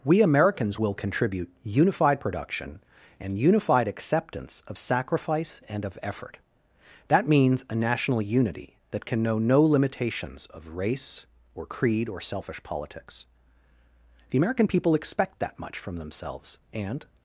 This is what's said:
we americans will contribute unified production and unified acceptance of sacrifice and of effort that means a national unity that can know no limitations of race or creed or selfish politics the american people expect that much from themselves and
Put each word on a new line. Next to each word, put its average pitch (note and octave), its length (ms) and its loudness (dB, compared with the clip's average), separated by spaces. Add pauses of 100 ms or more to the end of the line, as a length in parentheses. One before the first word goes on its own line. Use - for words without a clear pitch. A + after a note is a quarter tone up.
we F3+ 200 6
americans D3 560 4
will G#2 180 0
contribute F#2+ 560 -2 (140)
unified C#3+ 560 2
production D2+ 580 -8 (400)
and G2 180 -6
unified B2+ 520 4
acceptance - 800 -4
of G2 100 -6
sacrifice D#3 920 -2
and G#2 160 -4
of G2 160 -10
effort - 340 -10 (720)
that E3+ 180 4
means C3+ 440 6
a A2+ 40 -4
national A#2 460 0
unity G#2 560 -2 (140)
that - 160 -6
can A2+ 160 -2
know A2+ 160 0
no B2 240 4
limitations C3 840 0
of D#2+ 300 -16
race G#2+ 480 -4 (300)
or E2 100 -12
creed A2+ 460 0
or F2+ 100 -10
selfish - 420 -6
politics - 640 -8 (1000)
the C3 100 0
american G#3+ 300 2
people E3+ 260 2
expect - 440 -2
that - 200 -8
much - 200 -12
from F2+ 180 -10
themselves D2+ 640 -8 (160)
and G#2+ 320 -6 (180)